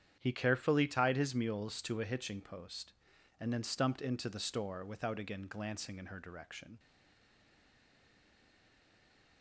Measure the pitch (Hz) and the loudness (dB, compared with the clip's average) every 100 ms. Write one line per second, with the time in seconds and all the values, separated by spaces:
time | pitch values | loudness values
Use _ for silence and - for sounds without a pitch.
0 | _ _ 127 123 127 127 - 147 143 127 | _ _ 0 4 4 6 6 6 6 6
1 | 127 131 143 127 113 104 107 - - 110 | 4 4 2 2 2 0 -2 -4 -2 -2
2 | 107 127 - 101 - 98 87 - - _ | 0 -2 -4 -6 -8 -12 -10 -12 -12 _
3 | _ - - _ 113 120 120 - 131 127 | _ -20 -20 _ -2 0 -2 2 2 4
4 | 131 120 117 104 - 120 98 92 95 107 | -2 0 -2 -4 -2 -2 -2 -4 -6 -4
5 | 117 107 104 98 95 104 107 107 - 95 | -2 -2 -4 -6 -6 -4 -2 -4 -6 -8
6 | 95 95 87 87 80 - - 113 _ _ | -8 -10 -10 -12 -12 -14 -14 -18 _ _
7 | _ _ _ _ _ _ _ _ _ _ | _ _ _ _ _ _ _ _ _ _
8 | _ _ _ _ _ _ _ _ _ _ | _ _ _ _ _ _ _ _ _ _
9 | _ _ _ _ | _ _ _ _